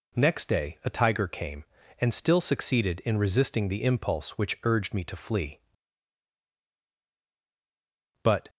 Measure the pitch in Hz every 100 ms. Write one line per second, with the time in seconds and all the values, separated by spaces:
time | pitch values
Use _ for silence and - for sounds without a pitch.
0 | _ - 143 - - 92 73 - - -
1 | 113 110 92 - 80 73 - _ - -
2 | 120 - - 175 - 147 - 123 101 87
3 | 117 107 101 101 135 113 101 101 123 127
4 | - 80 - - 104 - 117 113 98 101
5 | 85 - - 107 76 - _ _ _ _
6 | _ _ _ _ _ _ _ _ _ _
7 | _ _ _ _ _ _ _ _ _ _
8 | _ _ 113 101 -